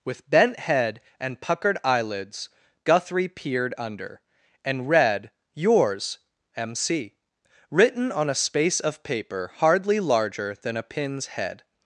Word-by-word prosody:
With - - -9
bent - - +6
head - - 0 0.2
and 130 -1 -6
puckered 180 +4 0
eyelids, 110 -6 -1 0.3
Guthrie 180 +1 +3
peered 125 -8 -4
under, 105 -5 -9 0.4
and 135 0 -3
read: 115 -9 +4 0.2
"Yours, 155 - +2 0.4
M. 115 0 -6
C.," 115 -4 -2 0.5
written 250 +1 +4
on 150 -1 -1
a 135 - -1
space 155 +6 +2
of 155 0 -4
paper 95 -4 -5
hardly 190 +6 +4
larger 110 - 0
than 115 - -5
a 115 - -4
pin's 135 -3 -5
head. - - -7
135 Hz, 130 wpm, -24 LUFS, 115-170 Hz, 0.5 s, bent